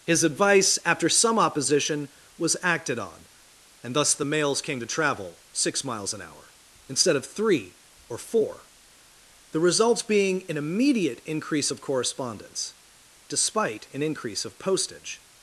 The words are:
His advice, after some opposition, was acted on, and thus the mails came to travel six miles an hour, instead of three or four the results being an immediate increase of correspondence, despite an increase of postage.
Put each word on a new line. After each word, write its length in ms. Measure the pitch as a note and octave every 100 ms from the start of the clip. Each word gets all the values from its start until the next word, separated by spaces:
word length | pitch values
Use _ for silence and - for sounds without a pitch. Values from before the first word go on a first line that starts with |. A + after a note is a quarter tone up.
His 200 | - E3
advice, 560 | E3 C3+ G3+ G3+ F#3 -
after 240 | F3 D#3+ E3
some 280 | - A3+ A3+
opposition, 720 | D#3+ D3+ C3 D3 C#3 D3+ C#3+ - - -
was 200 | E3 -
acted 360 | F3+ D#3+ - A#2
on, 280 | F#2+ - - - - - - -
and 120 | A#2+
thus 180 | C3 C#3
the 120 | -
mails 380 | C#3+ D3+ C#3+ C3+
came 180 | - C3
to 60 | A2+
travel 540 | - D3+ A2 F#2 E2+ -
six 320 | - F3 -
miles 300 | C3+ A2 G2
an 80 | G#2
hour, 320 | E2+ D2+ - - - - -
instead 280 | C3+ F#3 C#3
of 100 | -
three 520 | - A3 D#3 F2+ - - - -
or 100 | A#2
four 520 | - A3+ G#2+ - - - - - - - - - -
the 80 | D#3
results 420 | F3 E3+ A3+ A3+
being 420 | - G#3 G3 F#3 F#3
an 100 | D3+
immediate 640 | D3 F#3+ C#4 A#3+ D#3 A#2+ -
increase 460 | D#3 - D#3 C3+
of 100 | C3
correspondence, 960 | - C3 A#2 - B2+ G2+ - - - - - - - - -
despite 600 | D3 - G#3+ F#3 G#2+ -
an 100 | C3+
increase 420 | D3+ D3 A#2+ F#2+
of 140 | A2+ -
postage. 640 | F#3+ F#3 - D#2 - - - -